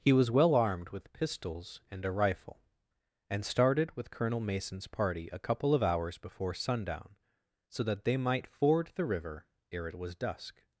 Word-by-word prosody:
He 140 - +7
was 130 -3 +6
well 150 +6 +7
armed 100 -8 +2
with 100 - -12
pistols 90 - -5
and 95 -1 -10
a 95 - -1
rifle, 100 -1 0 0.7
and 100 +1 -3
started 135 +8 +3
with 120 - -8
Colonel 115 0 -1
Mason's 95 -2 -4
party 90 -6 -2
a - - -8
couple 120 +9 +2
of 145 - +2
hours 85 +1 0
before 90 +1 -6
sundown 100 - -4 0.5
so - - -3
that 105 -3 -2
they 125 +2 +2
might 130 0 0
ford 160 +3 +3
the 180 - 0
river 85 - -4 0.3
ere 85 -1 -5
it 85 - -10
was 90 0 -8
dusk. - - -7
105 Hz, 180 wpm, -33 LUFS, 90-130 Hz, 0.7 s, He